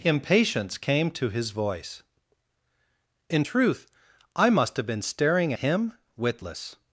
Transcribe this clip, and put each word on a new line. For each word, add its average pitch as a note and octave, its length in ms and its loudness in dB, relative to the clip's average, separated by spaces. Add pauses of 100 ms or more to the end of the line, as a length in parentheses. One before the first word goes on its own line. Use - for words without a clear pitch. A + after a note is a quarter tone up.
Impatience D3+ 760 2
came D3+ 320 0
to - 180 -2
his A2+ 220 -4
voice; G2+ 500 -6 (1300)
in D3+ 140 2
truth, G#3+ 440 0 (500)
I G#3 140 4
must D#3+ 280 2
have B2 80 -2
been G#2+ 160 -4
staring D#3 540 0
him F#3+ 380 -2 (220)
witless. A2+ 600 -6 (160)